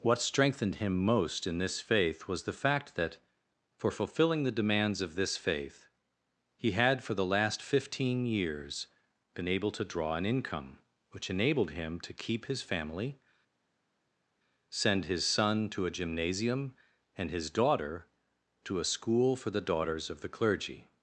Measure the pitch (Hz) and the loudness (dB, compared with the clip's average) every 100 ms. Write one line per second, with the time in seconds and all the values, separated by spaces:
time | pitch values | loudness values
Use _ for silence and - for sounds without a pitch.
0 | 117 120 - - 139 135 104 85 104 92 | 4 2 2 4 4 4 -2 0 0 2
1 | 95 117 78 - 92 85 92 - - 110 | 4 4 2 -2 -4 -2 -2 -4 0 2
2 | 85 - - 87 - 95 139 143 - - | 4 0 -6 -4 -4 -2 0 0 -4 -2
3 | 82 - _ _ _ _ _ _ 107 - | -2 -4 _ _ _ _ _ _ -2 -2
4 | 101 - 165 160 131 113 107 104 107 92 | -4 2 2 4 0 2 2 4 4 0
5 | 90 80 95 - - 76 69 - - _ | -2 0 -2 0 -2 -2 -4 -12 -20 _
6 | _ _ _ _ _ _ 117 95 123 131 | _ _ _ _ _ _ 0 4 4 2
7 | - 98 92 98 107 - - 139 - - | -2 0 2 2 2 -2 0 0 0 -2
8 | 131 123 123 107 87 73 71 - - _ | 0 0 0 2 0 -2 -8 -10 -12 _
9 | _ _ _ - 90 92 90 - 95 87 | _ _ _ -6 -2 0 0 -2 -4 -2
10 | 78 80 98 131 - 78 65 67 _ _ | 0 0 0 0 -2 -8 -8 -18 _ _
11 | _ - - 95 123 151 87 76 80 85 | _ -12 -4 0 2 2 0 -2 -6 -6
12 | - - - 113 - 131 - 90 78 85 | -10 -12 -4 -4 -4 -6 -4 -4 -4 -6
13 | 123 143 _ _ _ _ _ _ _ _ | -6 -8 _ _ _ _ _ _ _ _
14 | _ _ _ _ _ _ _ - 110 98 | _ _ _ _ _ _ _ 0 2 2
15 | 82 87 - - 107 107 107 - 90 82 | 0 0 2 2 2 2 0 -2 -2 -2
16 | 85 82 82 95 117 131 139 - _ _ | -4 -2 -2 0 -2 -2 -6 -10 _ _
17 | _ - 85 85 80 107 127 143 73 85 | _ -8 -4 -4 -2 2 2 2 -2 -8
18 | - _ _ _ _ _ - 95 - - | -12 _ _ _ _ _ -4 -2 -2 -2
19 | - 117 131 127 110 101 95 82 80 80 | 0 4 4 2 -2 -2 0 2 2 -2
20 | - 82 98 - 113 87 - 62 - _ | -6 -8 -10 0 2 2 -2 -12 -18 _